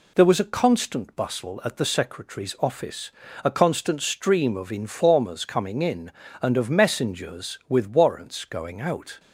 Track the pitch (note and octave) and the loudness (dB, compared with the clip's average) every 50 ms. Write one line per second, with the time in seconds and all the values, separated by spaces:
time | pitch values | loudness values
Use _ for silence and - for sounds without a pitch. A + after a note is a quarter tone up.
0 | _ _ _ - F3+ F3 F#3 - - - - - - B3 B3 - - - - C3+ | _ _ _ 6 6 8 6 2 0 -4 -2 2 4 4 4 4 0 -4 -6 -8
1 | F#2 - _ - G2+ - - - - F#2 F#2+ A2 - A#2 - - D3+ - - - | -8 -8 _ -8 -8 -6 -8 -10 -10 -10 -12 -6 -8 -8 -4 -4 -4 -2 0 -2
2 | B2 - - - A2 - - A2+ G2+ G2+ - - - C3 - - - - - - | -2 -2 -6 -18 -16 -14 -12 -10 -10 -10 -4 -2 -2 -2 -2 -6 -12 -12 -12 -14
3 | - - _ _ - - - - - C#3 - - F3 E3+ D#3+ - - - D#3+ C#3+ | -14 -16 _ _ -20 -20 -18 -4 -4 -2 4 4 4 4 4 0 -2 -4 -4 -2
4 | - - - _ - F#3+ G3 F3+ D3 B2 G2+ F#2+ F#2 F2+ A2 G2+ G#2+ G#2 - - | -4 -6 -6 _ 0 2 2 4 2 0 0 -2 -6 -8 -8 -8 -8 -10 -4 2
5 | - E3+ E3 D3 A#2+ F2+ E2+ - - - - B2 G2+ F#2+ G#2 C3+ E3 F3 A#2 E2+ | 4 6 6 6 2 0 -6 -10 -12 -4 -4 -4 -4 -4 -4 -4 -2 -4 -4 -6
6 | E2 F2 _ - - - - - - C3 B2 B2+ A#2+ A2 D#3 F#3+ G#3+ F3+ - - | -10 -14 _ -20 -20 -20 -10 -4 -2 0 2 2 0 2 4 4 4 4 2 -2
7 | C3+ G#2+ F#2 F2 F#2 E2+ F2 F2 F#2+ - - - _ _ C3 B2+ G#2 G2 A2+ D#3 | -4 -4 -4 -8 -10 -12 -12 -12 -12 -12 -14 -14 _ _ 0 2 2 2 4 4
8 | E3+ C#3 F#2+ - E2+ D#2 - - - _ - F2 E2 E2+ F2 G2 C3 F3+ C#3+ - | 4 4 2 -2 -14 -14 -14 -14 -12 _ -8 -8 -8 -8 -10 -8 -6 -6 -6 -6
9 | - - - - _ _ | -8 -16 -20 -20 _ _